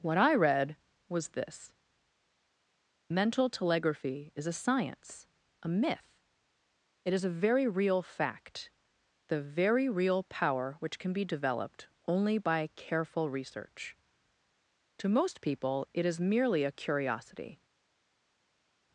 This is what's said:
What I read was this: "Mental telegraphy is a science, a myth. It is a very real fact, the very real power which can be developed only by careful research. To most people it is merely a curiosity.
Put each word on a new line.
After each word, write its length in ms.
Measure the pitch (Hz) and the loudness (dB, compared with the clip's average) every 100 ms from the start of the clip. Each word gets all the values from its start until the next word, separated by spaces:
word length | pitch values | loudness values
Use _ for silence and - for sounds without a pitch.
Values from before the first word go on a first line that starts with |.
What 160 | 165 170 | 0 4
I 160 | 262 | 4
read 440 | 285 156 139 139 151 _ _ _ | 6 4 4 0 -4 _ _ _
was 200 | 175 156 | -4 -4
this: 460 | - - - - _ _ _ _ _ _ _ _ _ _ _ _ _ _ | -6 -8 -10 -20 _ _ _ _ _ _ _ _ _ _ _ _ _ _
"Mental 440 | 175 214 226 254 | 0 2 2 0
telegraphy 800 | - 180 170 160 151 135 135 147 | 2 2 4 2 0 -4 -6 -10
is 120 | - 156 | -6 -6
a 60 | |
science, 720 | 165 - 262 156 - - - - _ _ _ | -2 0 0 -2 -6 -18 -20 -20 _ _ _
a 60 | 165 | -4
myth. 520 | 180 294 - _ _ _ _ _ _ _ _ _ _ | 0 0 -2 _ _ _ _ _ _ _ _ _ _
It 80 | 180 | -2
is 100 | 185 | 0
a 60 | 185 | 0
very 380 | 170 208 254 262 | 0 2 4 2
real 340 | 185 202 185 | 2 2 2
fact, 720 | 170 - 143 107 - - - _ _ _ _ _ _ | -2 -4 -4 -4 -16 -16 -16 _ _ _ _ _ _
the 120 | 151 | -4
very 480 | 143 147 190 247 269 | -2 0 2 4 2
real 360 | 180 185 185 | 2 2 2
power 540 | - - 160 131 131 151 | -2 -2 0 2 -2 -4
which 180 | 160 - | -8 -6
can 160 | 185 | -4
be 100 | 185 | -2
developed 640 | 190 147 139 117 101 - - _ - | -2 -2 0 -2 -4 -10 -20 _ -2
only 320 | 180 208 214 | 0 2 0
by 300 | 175 160 156 | 0 0 -2
careful 540 | - - 160 160 165 156 | -8 -4 -2 -2 -2 -2
research. 680 | 135 131 - - - - - _ _ _ _ _ _ _ _ _ - | -4 -6 -10 -12 -14 -16 -16 _ _ _ _ _ _ _ _ _ -4
To 100 | 196 | 2
most 320 | 226 359 - | 2 2 -2
people 480 | 156 139 131 135 143 | -4 -2 -2 -2 -2
it 120 | - | -2
is 160 | 170 170 | -2 0
merely 420 | 180 220 254 170 | 0 2 2 0
a 80 | 139 | 0
curiosity. 880 | - - 143 135 117 - - - - _ _ _ _ _ _ _ _ _ _ _ _ _ | -4 -4 -2 -2 -4 -8 -14 -14 -16 _ _ _ _ _ _ _ _ _ _ _ _ _